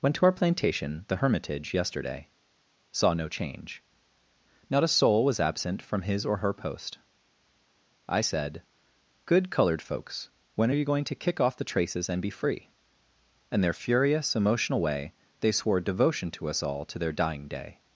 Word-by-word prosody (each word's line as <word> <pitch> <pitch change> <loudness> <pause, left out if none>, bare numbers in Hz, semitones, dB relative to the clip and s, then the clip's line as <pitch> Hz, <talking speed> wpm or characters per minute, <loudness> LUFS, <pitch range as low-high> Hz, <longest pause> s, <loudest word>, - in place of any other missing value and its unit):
Went 140 +2 +3
to - - +4
our 185 - +9
plantation, 170 - 0
the 95 - 0
Hermitage, 75 - 0
yesterday. - - -3 0.6
Saw - - +4
no 80 -1 -2
change; - - -8 0.9
not 140 +1 +4
a 165 - +4
soul 125 -9 +6
was 135 -9 +2
absent 85 +4 -1
from 100 -3 -3
his 100 +1 -1
or 105 - +1
her 100 +1 0
post. - - -8 1.1
I - - +1
said, 80 +2 -1 0.6
"Good 185 +2 +4
colored 85 - +2
folks, - - -7 0.2
when 115 +2 +3
are 140 +3 +2
you 150 - +2
going 145 0 +1
to - - -6
kick 175 -1 -1
off 125 0 +3
the - - -5
traces 90 +1 -1
and 90 0 -1
be 100 - -3
free?" - - -3 0.8
In 100 - +2
their 85 -1 +3
furious, 140 - +2
emotional 105 -2 +2
way, 70 -3 -2 0.3
they 110 - +3
swore 105 -3 +2
devotion 95 - +1
to 75 - -5
us - - -1
all 70 0 -3
to - - -9
their 80 -2 -1
dying 75 -3 -2
day. - - -10
100 Hz, 175 wpm, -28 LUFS, 80-135 Hz, 1.1 s, our